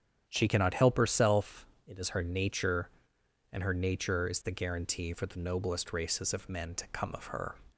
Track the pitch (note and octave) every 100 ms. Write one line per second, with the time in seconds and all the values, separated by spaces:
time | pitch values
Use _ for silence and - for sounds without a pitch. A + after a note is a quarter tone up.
0 | _ _ _ - A2 G#2+ F2+ - C3 B2+
1 | A#2 - A2 G#2 - - - _ - F#2+
2 | F#2 G2 F2 F#2 G2 - F#2+ F2 - _
3 | _ _ _ _ _ - F#2 F#2 F#2 F#2
4 | - F2+ F2+ F2+ - F#2 F2+ F2 F2 -
5 | E2+ F2 F#2+ F2+ F2 F2+ F#2 F2 - F2
6 | D#2+ - - G2 - F2+ E2+ F2 - -
7 | G2+ - - - - - -